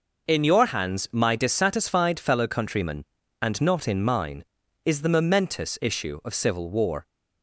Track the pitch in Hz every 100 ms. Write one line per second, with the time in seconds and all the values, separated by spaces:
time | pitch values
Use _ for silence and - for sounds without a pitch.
0 | _ _ - 160 147 196 240 113 92 98
1 | - 117 113 113 127 - 190 220 - 185
2 | 170 170 - 123 117 - 107 107 85 73
3 | - _ _ _ 113 104 151 180 - 95
4 | 107 120 76 71 - _ _ _ - 147
5 | 165 165 165 196 190 - 82 - 117 -
6 | 78 73 - - 120 87 85 107 101 73
7 | - _ _ _